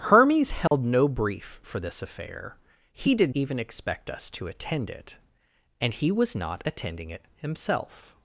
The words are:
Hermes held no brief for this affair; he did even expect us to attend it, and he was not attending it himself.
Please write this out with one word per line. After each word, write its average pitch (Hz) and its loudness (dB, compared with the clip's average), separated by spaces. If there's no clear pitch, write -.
Hermes 277 6
held 147 2
no 123 4
brief 110 -4
for - -8
this 87 -2
affair; 87 -12
he - 0
did 180 4
even 139 -4
expect - -6
us - -6
to 92 -8
attend 120 -4
it, - -16
and 120 -2
he 156 0
was 233 2
not 87 -6
attending 82 -6
it 82 -12
himself. - -4